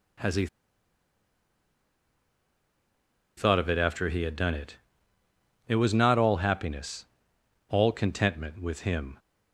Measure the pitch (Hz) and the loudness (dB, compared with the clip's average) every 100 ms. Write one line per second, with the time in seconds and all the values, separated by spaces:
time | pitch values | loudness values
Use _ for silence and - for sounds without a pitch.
0 | _ - 104 92 90 _ _ _ _ _ | _ -6 -2 -2 -4 _ _ _ _ _
1 | _ _ _ _ _ _ _ _ _ _ | _ _ _ _ _ _ _ _ _ _
2 | _ _ _ _ _ _ _ _ _ _ | _ _ _ _ _ _ _ _ _ _
3 | _ _ _ - 110 95 82 85 85 - | _ _ _ 0 4 4 2 0 0 -2
4 | 87 87 82 78 90 80 71 - _ _ | -4 -2 -4 -2 -2 -2 -10 -20 _ _
5 | _ _ _ _ _ _ - 113 117 110 | _ _ _ _ _ _ -4 0 2 4
6 | 120 120 113 95 101 95 85 71 76 - | 4 4 4 2 0 -2 -4 -8 -12 -14
7 | - _ _ _ _ _ _ 101 113 - | -18 _ _ _ _ _ _ 2 2 2
8 | 101 - 101 78 76 80 87 80 98 82 | -4 2 0 0 -12 -8 -8 -4 -4 -4
9 | 67 67 _ _ _ | -6 -14 _ _ _